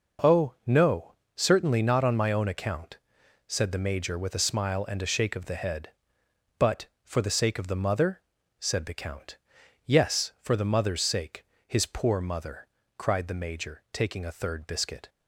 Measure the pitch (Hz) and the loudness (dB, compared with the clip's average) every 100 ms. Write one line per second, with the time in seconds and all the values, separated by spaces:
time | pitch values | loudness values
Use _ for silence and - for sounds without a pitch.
0 | _ - 147 170 147 _ - 131 165 87 | _ 2 6 6 2 _ 2 4 6 2
1 | - _ _ - - 185 165 117 113 123 | -6 _ _ -6 4 4 6 2 4 4
2 | 131 117 107 107 104 90 110 80 82 - | 4 2 2 2 0 -2 -6 -6 -10 -20
3 | _ _ _ _ _ - 101 92 98 95 | _ _ _ _ _ -2 -2 0 -2 -2
4 | 85 87 95 98 - 113 98 95 101 98 | -4 -4 -4 -2 -2 0 -2 -2 -4 -6
5 | 92 - 110 92 87 87 95 78 76 _ | -4 0 0 -2 -8 -6 -4 -6 -10 _
6 | _ _ _ _ _ _ 117 101 - _ | _ _ _ _ _ _ 2 2 -10 _
7 | _ - 101 - 113 - 92 92 98 104 | _ -2 0 0 0 0 -4 -2 0 2
8 | 175 190 _ _ _ _ - 95 80 - | 0 -2 _ _ _ _ -4 -4 -4 -10
9 | 82 71 - - _ _ - _ - 143 | -10 -10 -16 -20 _ _ -20 _ 2 4
10 | 127 - - _ - 113 101 110 104 87 | 4 -2 -4 _ -2 0 2 2 2 -2
11 | - 98 80 - _ _ _ 117 - - | -2 -2 -6 -16 _ _ _ -2 -2 0
12 | 120 101 90 85 78 - - _ _ - | 0 2 0 -4 -6 -14 -20 _ _ -6
13 | - 95 90 90 85 82 76 78 _ - | 0 0 -2 -6 -6 -6 -10 -12 _ -4
14 | 113 95 85 - 92 80 78 82 - 71 | -2 -2 -8 -6 -6 -6 -6 -6 -6 -8
15 | - _ | -16 _